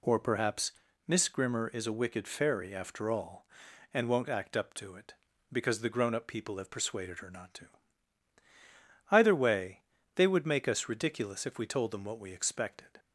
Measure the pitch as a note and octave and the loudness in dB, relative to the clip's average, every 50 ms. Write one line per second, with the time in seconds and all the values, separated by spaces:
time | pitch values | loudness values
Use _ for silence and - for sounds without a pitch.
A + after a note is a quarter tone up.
0 | - B2 A#2 A2 - - A2 G2+ A2 G#2+ - - - - - - _ _ _ _ | 4 4 2 4 4 0 0 2 2 0 0 -2 -6 -6 -6 -12 _ _ _ _
1 | _ - D#3+ F3+ - - - - C3 B2 B2 A2+ A2+ - - A#2 G#2+ A2+ G#2+ A2+ | _ 0 2 2 2 2 2 0 0 0 0 -2 -2 -4 -4 -4 -4 -4 -2 -2
2 | A#2+ A2+ - A2 G2+ - - - D3 D3+ C3+ G2 F2+ F#2+ G2 F#2+ F#2 - - - | -2 -2 -2 -4 -4 -4 -2 0 0 2 2 0 -4 -8 -8 -8 -8 -10 -8 -4
3 | G#2 A2 A2+ G#2+ F2+ E2+ F#2 - _ _ - - - - - - - _ - C3+ | -2 -2 -2 -2 -4 -8 -14 -20 _ _ -20 -20 -20 -20 -20 -20 -20 _ -4 -4
4 | A#2 A#2 A#2+ B2 B2+ - B2 G2+ F#2+ - - A2+ G2+ - - - G#2 G2 F#2 F#2+ | 0 2 0 0 0 -2 -4 -4 -4 -2 -4 -4 -4 -4 -10 -14 -12 -12 -16 -16
5 | - - - _ _ _ _ _ _ _ B2 B2 - B2+ A2+ G#2+ A2+ A#2 G#2 A#2+ | -20 -20 -20 _ _ _ _ _ _ _ -4 -2 0 0 0 0 -2 -2 2 2
6 | A#2+ A#2 A2+ A2+ - - - A2 G#2 - G2+ F#2+ F#2+ - - A2 - - - G#2 | 2 2 2 -2 -4 -6 -8 -8 -6 -6 -8 -8 -8 -10 -6 -4 -4 -4 -4 -6
7 | F#2 F2+ F2 - - F#2 F2+ F#2 F2+ F2+ _ - E2 - _ _ _ _ _ _ | -8 -8 -10 -12 -14 -14 -16 -16 -18 -18 _ -20 -20 -20 _ _ _ _ _ _
8 | _ _ _ _ _ _ _ - _ _ - - - - - - - - - _ | _ _ _ _ _ _ _ -20 _ _ -20 -20 -20 -20 -20 -20 -20 -20 -20 _
9 | _ - G3 A3 A#3 A3 F#3+ C#3+ B2+ A#2 G#2+ G2 F#2 F#2+ G2 - _ _ _ _ | _ 6 8 8 8 8 6 6 6 4 4 4 0 -6 -12 -18 _ _ _ _
10 | _ _ _ - F#3 F#3+ F#3+ F3 D3 D#3 D3 C#3 - C3 A2 - - - A2+ A2 | _ _ _ 4 4 6 4 2 2 2 0 0 2 0 0 0 -2 -4 -4 -2
11 | - D#3 - - A2+ G2+ G2 - - C3 - - A2+ G#2 - C#3 A#2 G#2+ - G2+ | -2 -4 -2 -2 -4 -4 -4 -8 -8 -8 -6 -6 -6 -2 0 -2 -2 -2 -4 -8
12 | G2 G2+ A2+ A2+ G2+ F#2+ F#2 F2+ - - - - A#2 G2 _ - - - _ - | -8 -8 -10 -10 -10 -14 -8 -4 -4 -4 -2 -2 -6 -6 _ -14 -20 -20 _ -20
13 | _ _ | _ _